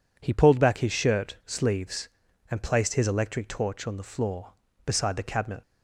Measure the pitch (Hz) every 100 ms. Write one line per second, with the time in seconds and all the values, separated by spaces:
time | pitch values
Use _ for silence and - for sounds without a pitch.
0 | _ _ - 113 151 127 131 - 117 -
1 | 127 104 - - - - 123 95 92 -
2 | - _ _ _ _ 110 - 117 107 -
3 | 107 101 110 - 107 - 104 - - 98
4 | 98 - 107 90 - _ _ _ - -
5 | 107 95 - 113 107 - _ _